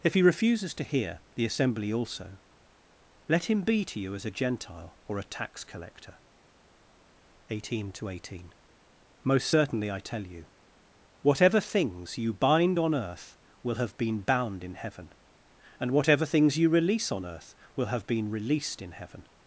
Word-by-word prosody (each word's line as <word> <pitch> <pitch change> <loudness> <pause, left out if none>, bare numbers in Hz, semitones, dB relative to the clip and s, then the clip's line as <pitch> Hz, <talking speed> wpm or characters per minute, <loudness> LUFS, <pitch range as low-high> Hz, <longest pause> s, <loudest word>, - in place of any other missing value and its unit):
If 170 -1 +2
he 190 - +6
refuses 205 +1 +4
to - - -4
hear 135 -6 -2 0.2
the 115 - 0
assembly 110 -3 0
also, 95 -5 -5 0.9
let 165 +2 +2
him 215 -2 +2
be 215 +1 +1
to 110 - -8
you 95 0 -6
as 100 - -9
a 110 - -4
Gentile 110 -9 -5
or 105 -1 -4
a - - -6
tax - - -8
collector. - - -16 1.4
Eighteen 105 -1 -5
to 105 - -8
eighteen 90 -1 -13 0.7
Most 135 -1 +3
certainly 130 -10 +2
I 95 - -5
tell 105 0 -7
you, 85 -2 -15 0.8
whatever 180 +9 +6
things 105 - -2
you 115 -1 -1
bind 170 - +4
on 165 -1 +2
earth 105 -11 -6 0.3
will 120 -2 -2
have 120 -4 -4
been 110 -2 -1
bound 110 -3 0
in 90 0 -11
heaven, - - -12 0.7
and 125 - -2
whatever 150 +3 +5
things 150 -1 +4
you 165 0 +5
release 180 +7 +3
on 95 -2 -4
earth 85 -2 -14 0.2
will - - -1
have - - -4
been 110 -3 -1
released 120 +7 -2
in 90 -2 -12
heaven. - - -16
120 Hz, 165 wpm, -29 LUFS, 100-160 Hz, 1.4 s, he